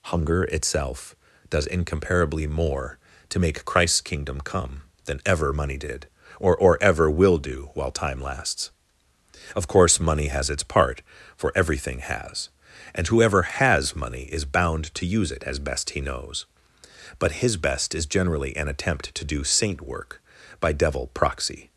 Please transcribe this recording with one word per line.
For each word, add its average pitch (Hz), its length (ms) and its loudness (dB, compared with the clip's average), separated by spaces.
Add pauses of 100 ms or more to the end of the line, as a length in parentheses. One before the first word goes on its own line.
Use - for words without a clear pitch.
Hunger 85 400 0
itself 69 680 -4 (340)
does 78 180 0
incomparably 80 800 -2
more 76 500 -2 (320)
to - 100 -2
make 80 260 -2
Christ's - 360 2
kingdom 71 400 -8
come 67 400 -8 (240)
than 69 200 -6
ever 78 260 2
money 71 260 -4
did, 65 300 -10 (320)
or 90 180 4
or 92 240 8
ever 82 300 6
will 87 280 6
do 71 360 -8
while 67 160 -4
time 67 300 -6
lasts. 69 500 -8 (840)
Of 95 100 0
course - 340 6
money 76 280 0
has 69 220 -2
its 76 120 -6
part, 67 400 2 (340)
for - 200 -2
everything 76 420 0
has; - 500 -10 (460)
and 87 140 -2
whoever 107 340 6
has 90 540 2
money 62 340 -8
is 73 240 -6
bound 80 400 0
to - 120 -4
use 98 260 0
it - 120 -12
as 67 140 -6
best 71 320 -6
he 71 100 -6
knows; 67 460 -8 (720)
but 85 240 0
his 120 140 2
best 71 360 -2
is 80 220 -4
generally 82 420 0
an 73 120 -2
attempt - 480 -6
to - 80 -8
do 71 180 -4
saint 90 380 0
work - 420 -14 (380)
by 82 120 2
devil 73 400 0
proxy. - 540 -2 (100)